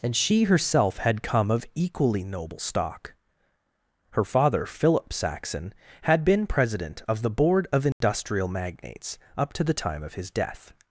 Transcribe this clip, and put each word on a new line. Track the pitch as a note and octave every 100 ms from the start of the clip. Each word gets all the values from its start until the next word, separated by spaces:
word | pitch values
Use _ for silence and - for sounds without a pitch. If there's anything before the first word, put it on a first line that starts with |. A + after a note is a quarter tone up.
And | B2
she | A#2 - A3
herself | G#3 F3 - D3+ G2+ -
had | A#2 G#2+
come | - A#2 G#2
of | A#2 -
equally | D#3 F3+ - C3+ G#2
noble | F#2+ F#2+ D#2+ -
stock. | - G2 E2+ - - _ _ _ _ _ _ _ _ _ _
Her | -
father, | G2+ C3 C#3+ G2
Philip | - - D#3 D#3+ -
Saxon, | - F2 D2 - D2+ F2 - - -
had | - D#3+
been | D#3 G3+ G#3
President | - A#2+ G#2+ D#2+ - -
of | A2
the | A2+
Board | G#2+ D#3 F#3 F3+
of | C#3
Industrial | C#3 C3 G#2+ G#2 - G2+ F#2
Magnates | F#2 F2+ E2+ A#1+ - - - _ -
up | C#3+
to | -
the | D#3
time | D#3 - D2+
of | D2+
his | - F2+
death. | - - - - - _